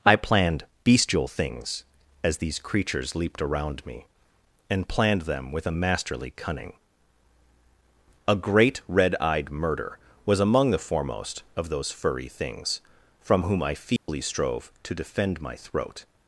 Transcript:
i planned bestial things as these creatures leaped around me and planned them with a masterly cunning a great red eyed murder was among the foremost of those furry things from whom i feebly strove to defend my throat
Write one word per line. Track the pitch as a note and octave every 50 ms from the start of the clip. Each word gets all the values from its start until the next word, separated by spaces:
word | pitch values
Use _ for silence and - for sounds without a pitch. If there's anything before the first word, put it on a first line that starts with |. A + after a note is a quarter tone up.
| _
i | G#2 G#2+
planned | G#2+ - - A2+ G2+ F2+ E2+ D#2+ C#2+ - _ _ _ _
bestial | A#2+ B2 B2 - - - E2 C2
things | - - - E2 B1+ A#1 A#1+ - - - - - _ _ _ _ _ _ _ -
as | E2 D#2
these | - - D#2+ D#2
creatures | - - - - G#2 F#2+ - - C#2 B1+ - -
leaped | E2 E2+ D#2 _ -
around | D#2 C#2+ D2 D2 D2+ D2+ D2 - -
me | - B1 - - _ _ _ _ _ _ _ _ _ _ _ _
and | _ G2+ F#2+ F2+ -
planned | - - A2 G#2+ G#2 F#2 D#2+
them | D#2+ D2 C2+ C2 C2
with | C#2+ D#2+ -
a | F2 D#2+
masterly | E2 F2+ F2+ F2+ - - - - A#1+ B1+ B1
cunning | _ - - - D#2+ - - - - _ _ _ _ _ _ _ _ _ _ _ _ _ _ _ _ _ _ _ _ _ _ _ _ _ _ _ _ _ _
a | - G#2
great | F#2+ F2 G#2 G2+ G#2+ A#2 C3 C3 - -
red | - F2 F#2+ F#2 F#2 F2+ -
eyed | - D#2+ D#2 D#2 C#2+ C2+
murder | C#2+ D2 D#2+ D#2+ D2+ C2+ A#1+ - - _ _ - - _ _
was | - G2+ F#2
among | G2+ G#2 A2+ C3 C#3 C3+
the | G#2 -
foremost | - - F2 D#2 C#2+ C2+ A1+ G#1 G1+ - - - - _ _
of | - E2+ E2
those | D#2 C#2+ C#2 -
furry | - - - E2 C2 B1+ C2 B1+
things | - - D2+ B1+ G#1 - - - - - _ _ - _ _ _ _ _
from | _ - G#2+ F#2 E2+
whom | F#2 G2+ F2+
i | D2+ C#2+ D2
feebly | - - - B2 - _ - D#2 C#2
strove | - - - - C#2+ C2 A#1+ A#1+ - - _ _ -
to | - -
defend | - D2+ - - - G2+ G2 F#2 D#2+
my | D#2 B1+ A#1+
throat | - - - - D2+ - - - - - _ _ _ _